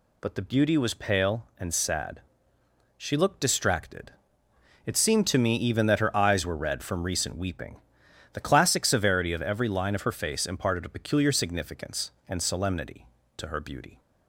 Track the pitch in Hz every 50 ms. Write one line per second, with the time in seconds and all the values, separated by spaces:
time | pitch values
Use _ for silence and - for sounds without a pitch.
0 | _ _ _ _ - 101 - - 95 - 120 131 147 147 165 151 123 110 - -
1 | - - 104 95 92 98 107 117 - _ _ - 95 87 80 - - - 82 78
2 | 58 50 - - _ _ _ _ _ _ _ _ _ _ _ _ _ _ _ _
3 | - - 147 143 180 196 - _ 143 127 - - - 107 90 78 - - - 50
4 | - - - _ _ _ _ _ _ _ _ _ _ _ _ _ _ - 113 -
5 | - 226 220 220 196 - - 131 120 113 117 113 110 120 113 113 110 107 104 -
6 | 110 - - 104 101 101 101 95 80 87 82 73 78 76 69 - - - 101 87
7 | 85 92 90 - - - - 85 90 92 85 - - - 117 - _ _ _ _
8 | _ _ - - - _ _ - - - 147 147 175 - - - - - - 113
9 | 98 101 92 90 87 85 85 82 73 92 104 107 123 113 95 92 92 101 101 95
10 | - 120 - - - 78 69 - - - 92 - - 98 92 87 85 - - -
11 | - - - 147 143 147 135 - - 82 85 85 73 - 71 - - - - -
12 | - - _ _ _ - 95 87 - - 95 90 98 98 92 80 71 - - -
13 | - - _ _ _ _ _ - - 78 80 73 73 71 69 62 - - - _
14 | _ _ _ _ _